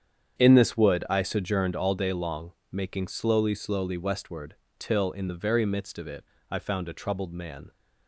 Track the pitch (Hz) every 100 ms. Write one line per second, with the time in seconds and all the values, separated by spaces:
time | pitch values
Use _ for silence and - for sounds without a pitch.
0 | _ _ _ - 127 127 113 - 107 90
1 | - 98 92 110 90 98 92 85 95 95
2 | 95 92 85 78 85 _ _ 98 95 98
3 | 92 - 113 110 107 104 - 98 92 90
4 | 92 95 - 82 73 - _ _ - 107
5 | 95 - 95 87 104 117 107 101 - -
6 | 78 69 _ _ _ 95 - 95 82 -
7 | - 95 92 85 85 69 - _ _ _